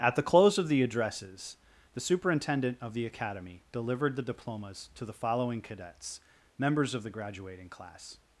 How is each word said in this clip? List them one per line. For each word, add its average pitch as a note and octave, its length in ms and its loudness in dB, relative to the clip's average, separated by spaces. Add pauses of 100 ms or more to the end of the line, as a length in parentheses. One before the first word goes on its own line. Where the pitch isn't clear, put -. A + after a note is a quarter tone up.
At A#2+ 140 4
the C#3+ 80 2
close G3 340 8
of F#3 100 0
the C#3+ 140 4
addresses G#2+ 760 -2 (360)
the B2 80 -8
Superintendent D3 800 2
of A2+ 140 -8
the A#2 100 0
Academy G2 680 -8
delivered B2+ 440 -2
the C3 80 -4
diplomas A2 720 -10
to B2+ 100 -8
the G#2+ 80 -10
following A#2+ 480 0
cadets, - 580 -12 (380)
members C#3 380 2
of A2+ 80 -4
the A2 80 -8
Graduating F#2 580 -10
Class. - 480 -16 (240)